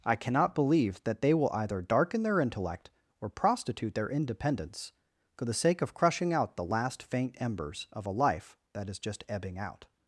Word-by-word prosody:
I 115 - +3
cannot 125 +4 +2
believe 140 - +3
that 115 - -3
they 145 +2 +6
will 150 -4 +3
either 105 -3 -2
darken 175 - +3
their 210 -4 +3
intellect 100 - -3 0.3
or - - -6
prostitute 110 -2 0
their 105 -1 -1
independence 145 -1 -3 0.4
for - - -5
the 115 - -1
sake 170 +10 +3
of - - -2
crushing 170 0 +3
out 160 - 0
the 90 - -3
last 115 +6 -2
faint 125 0 -3
embers 95 -12 -5
of - - -10
a - - -2
life - - +1 0.2
that 105 0 -7
is 100 -2 -8
just 105 0 -7
ebbing 95 -2 -7
out. 105 -3 -9
115 Hz, 190 wpm, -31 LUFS, 105-145 Hz, 0.4 s, they